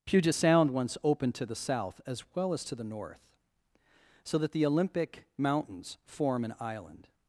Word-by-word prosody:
Puget 175 -6 +5
Sound 165 -3 +7
once 130 -2 -2
opened 140 -5 +2
to 130 - -4
the 115 -1 -8
south 115 -10 -3
as 125 -4 -7
well 180 -1 -1
as - - -4
to 140 - -7
the 120 - -9
north, 110 -1 -11 0.9
so 160 - 0
that 155 -1 -1
the 155 -1 +2
Olympic 165 +2 0
Mountains 140 -9 -2
form 130 -5 -1
an 115 - -6
island. 110 -2 -10
140 Hz, 175 wpm, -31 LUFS, 120-160 Hz, 0.9 s, Sound